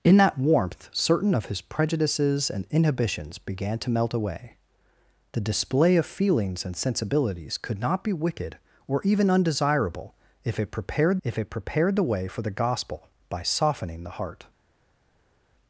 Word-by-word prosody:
In 180 +3 +9
that 195 -6 +6
warmth 130 - +1
certain 175 +3 +3
of 110 - -1
his 95 -4 -5
prejudices 145 - +1
and 95 -2 -5
inhibitions 130 - +1
began 100 +3 -5
to 125 - -5
melt 115 0 +1
away; 105 -7 -5 0.8
the 115 - -2
display 130 - +3
of 165 - +4
feelings 115 - 0
and 90 -1 -6
sensibilities 110 - -1
could 110 -4 -6
not 170 - -1
be 215 - 0
wicked 170 -1 -4 0.3
or 140 +1 0
even 205 0 +4
undesirable 150 - +1 0.3
if 115 - -3
it 110 - -2
prepared 160 - +1
if 120 -3 -4
it 110 - -3
prepared 160 - 0
the 200 - +3
way 95 - -1
for 105 +4 -7
the 110 - -3
gospel 120 +4 -3 0.2
by 90 - -6
softening 85 - 0
the 90 - -10
heart. - - -9
130 Hz, 155 wpm, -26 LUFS, 105-160 Hz, 0.8 s, In